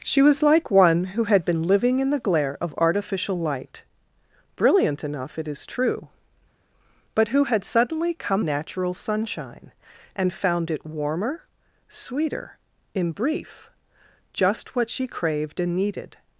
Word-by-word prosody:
She 275 - +3
was 290 +1 +6
like 310 -1 +5
one 180 -3 +7
who 200 +5 -2
had 200 -5 +4
been 165 -2 0
living 200 +8 +3
in 270 0 +1
the 290 0 +1
glare 155 - 0
of 170 -3 -4
artificial 190 +2 0
light, 150 -6 -5 0.7
brilliant 155 - +3
enough, 145 -1 -6
it 160 -1 -5
is 145 -1 -6
true, 255 0 -2 1.1
but 220 0 +3
who 280 +4 +3
had 220 -7 0
suddenly 315 +11 +1
come 210 -10 -1
natural 180 +2 -2
sunshine, 215 +4 -5 0.5
and 185 -1 0
found 175 -3 -1
it 155 -2 -4
warmer, 160 - -3 0.4
sweeter, 295 +5 -4 0.4
in 175 -4 -1
brief, 270 - -4 0.6
just - - 0
what 240 -2 +1
she 260 +1 -3
craved 155 -5 -3
and 175 0 -1
needed. 200 +1 -3
190 Hz, 145 wpm, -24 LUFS, 165-245 Hz, 1.1 s, one